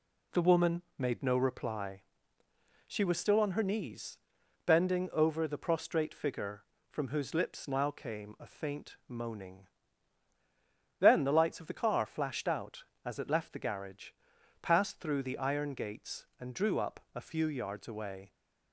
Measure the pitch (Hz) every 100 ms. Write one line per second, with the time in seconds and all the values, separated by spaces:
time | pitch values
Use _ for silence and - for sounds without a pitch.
0 | _ _ _ 180 170 175 175 170 _ -
1 | 127 117 135 127 131 123 123 110 98 98
2 | _ _ _ _ _ _ _ _ _ -
3 | 190 170 - 208 208 185 190 214 143 -
4 | - - _ _ _ _ - 165 180 180
5 | 185 - 160 156 156 139 - 165 - 165
6 | 156 - 147 123 101 104 _ _ _ -
7 | 131 147 131 156 - - - 135 143 -
8 | 131 107 104 107 - - 147 147 - -
9 | _ 120 117 107 95 95 95 _ _ _
10 | _ _ _ _ _ _ _ _ _ _
11 | 196 240 135 156 160 - 165 165 226 156
12 | 113 - 135 - - 143 104 - - _
13 | 123 117 127 160 - - 127 98 98 95
14 | - _ _ _ _ _ - 175 202 -
15 | 160 143 127 123 131 147 147 131 107 110
16 | - - - _ 127 123 208 139 104 -
17 | _ 127 - 160 160 139 98 101 - 107
18 | 104 95 98 _ _ _ _